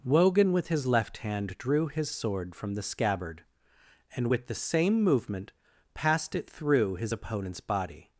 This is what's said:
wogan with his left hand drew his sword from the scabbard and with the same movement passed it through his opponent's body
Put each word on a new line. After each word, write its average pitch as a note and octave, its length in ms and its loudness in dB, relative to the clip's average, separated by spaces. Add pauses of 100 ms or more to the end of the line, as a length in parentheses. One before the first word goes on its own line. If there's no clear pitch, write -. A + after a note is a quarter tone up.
wogan F3+ 480 4
with F3 180 0
his D3 180 0
left A#2+ 300 2
hand G2+ 420 -4
drew D3 260 2
his D3+ 240 -4
sword F#2+ 460 -4
from G2+ 180 -6
the G2+ 80 -4
scabbard F#2 640 -2 (720)
and A#2+ 160 0
with B2 180 0
the A2+ 80 -8
same G3 480 0
movement A2 480 0 (420)
passed D#3 440 -2
it - 120 -6
through B2+ 460 2
his G#2 200 -4
opponent's G#2 500 -6
body F#2 480 -4 (100)